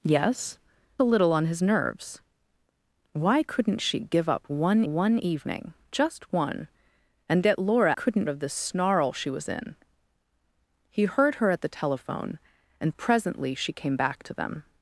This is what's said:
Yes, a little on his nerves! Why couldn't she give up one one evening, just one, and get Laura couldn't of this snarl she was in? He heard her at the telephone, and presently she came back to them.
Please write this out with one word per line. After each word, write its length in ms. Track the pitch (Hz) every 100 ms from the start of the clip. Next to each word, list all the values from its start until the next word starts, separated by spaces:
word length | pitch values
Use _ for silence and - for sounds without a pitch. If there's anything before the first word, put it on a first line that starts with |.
Yes, 540 | 156 147 180 254 - - _ _ _ -
a 40 |
little 280 | 247 226 170
on 140 | 160 160
his 140 | 170
nerves! 600 | 190 208 60 - - - _ _ _ _ _ _ _ _ _
Why 300 | 151 170 277
couldn't 380 | 320 - 214 214
she 200 | - -
give 280 | 220 165 160
up 200 | 139 -
one 360 | 147 170 220
one 340 | 165 156 208 233
evening, 560 | 175 156 - - - - _
just 400 | - 311 - -
one, 380 | 175 143 - - _ _ _ _ _ -
and 160 | 180
get 160 | 202 -
Laura 320 | 196 240 185
couldn't 380 | - - 208 151
of 120 | 143
this 140 | 143
snarl 580 | - - 180 185 190 135
she 180 | - 143
was 180 | 135 -
in? 280 | 95 - - _ _ _ _ _ _ _ _ _ _ _
He 160 | - 208
heard 300 | - 285 285
her 140 | 208
at 120 | 175
the 60 | -
telephone, 720 | - 147 135 - - - 160 _ _ _ _
and 160 | 160 -
presently 580 | - 233 185 - 131
she 180 | 135 -
came 240 | - 143 131
back 280 | 135 -
to 100 | -
them. 300 | - - 156 - _